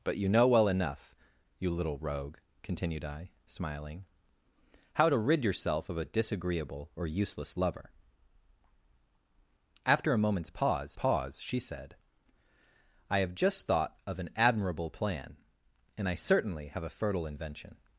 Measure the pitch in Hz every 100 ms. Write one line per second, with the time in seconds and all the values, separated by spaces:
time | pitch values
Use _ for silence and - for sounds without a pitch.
0 | - 80 95 110 127 117 104 92 85 71
1 | - _ _ _ _ _ 92 85 80 71
2 | 76 71 71 - _ _ - 90 87 78
3 | 73 73 87 _ _ - 82 73 76 82
4 | 98 _ _ _ _ _ _ - _ -
5 | 160 131 110 156 113 90 - 78 - 82
6 | 78 110 110 98 87 87 73 71 73 -
7 | 85 82 101 - 71 - 90 - - -
8 | _ _ _ _ _ _ _ _ _ _
9 | _ _ _ _ _ _ _ _ 120 143
10 | 160 117 107 98 80 - 139 76 71 -
11 | 135 87 67 - - 127 - 67 69 -
12 | _ _ _ _ _ _ _ _ _ _
13 | _ 101 92 90 190 - - 85 78 _
14 | - 90 87 - 120 113 95 82 82 -
15 | 104 80 - 76 _ _ _ _ _ -
16 | 98 87 - 190 110 80 73 92 80 -
17 | 107 95 80 71 78 73 - - _